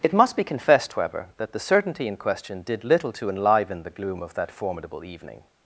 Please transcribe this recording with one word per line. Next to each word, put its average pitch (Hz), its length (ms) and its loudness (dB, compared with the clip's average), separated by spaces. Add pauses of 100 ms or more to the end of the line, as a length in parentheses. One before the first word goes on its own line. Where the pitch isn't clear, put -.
It 160 100 0
must 226 220 6
be 214 80 -2
confessed, - 500 4
however, 90 340 -4 (100)
that 110 160 -6
the 107 60 -4
certainty 185 480 0
in 101 100 -4
question 98 460 -4
did 110 200 -4
little 147 300 2
to 107 160 -6
enliven 98 540 2
the 87 80 -10
gloom 95 320 -6
of 85 100 -12
that 90 180 -4
formidable 80 520 -8
evening. 78 400 -16 (220)